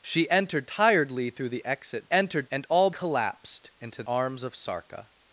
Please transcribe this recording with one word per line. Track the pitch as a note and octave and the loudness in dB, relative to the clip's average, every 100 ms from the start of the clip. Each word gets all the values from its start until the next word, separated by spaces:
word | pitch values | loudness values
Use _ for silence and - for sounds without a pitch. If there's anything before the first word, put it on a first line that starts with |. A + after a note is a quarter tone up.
She | - E3 E3 | 0 0 4
entered | F#3 F#3+ D#3 C3 | 2 2 -4 -4
tiredly | - A3 G3 C#3 B2+ A#2+ | 4 6 6 2 -2 -4
through | - B2+ | -4 -6
the | A#2+ | -4
exit | B2 C#3 - A2+ - | -4 -6 -6 -10 0
entered, | F3+ G3 D#3 C3 | 2 2 -2 -2
and | C3+ - | -6 2
all | E3+ F#3+ | 4 4
collapsed | D#3+ F3 C3+ G#2 - - - - _ | 2 -2 0 0 -4 -8 -8 -10 _
into | A#2 - A2+ | -12 -10 -4
arms | B2 C3 C3 | -2 -2 -4
of | B2+ - | -8 -6
Sarka. | - F2+ - - G#2+ _ _ | -6 -6 -8 -16 -16 _ _